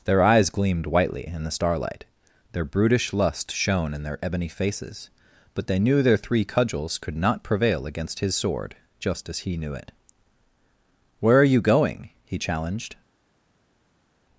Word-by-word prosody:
Their 95 0 +4
eyes 105 -2 +7
gleamed 90 -4 -1
whitely 85 +2 0
in 80 -1 -8
the 80 - -6
starlight. 85 +2 -2 0.5
Their 85 -2 -3
brutish 115 - +2
lust - - -1
shone 85 -6 0
in 75 0 -8
their 75 -1 -7
ebony 90 -1 -3
faces, 95 +4 -6 0.4
but - - -6
they 95 -1 0
knew 135 +7 +4
their 120 -5 +5
three 115 +2 0
cudgels 95 -8 -1
could - - -9
not 85 +6 0
prevail 105 - +1
against 80 +2 -7
his 95 -3 0
sword, - - -3 0.2
just - - -4
as - - -5
he 90 -3 -5
knew 75 -3 -6
it. 70 - -12 1.3
'Where 115 +5 +7
are - - +9
you 130 -4 +5
going?' - - +2
he - - -7
challenged. 85 +6 -5
90 Hz, 160 wpm, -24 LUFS, 80-110 Hz, 1.3 s, are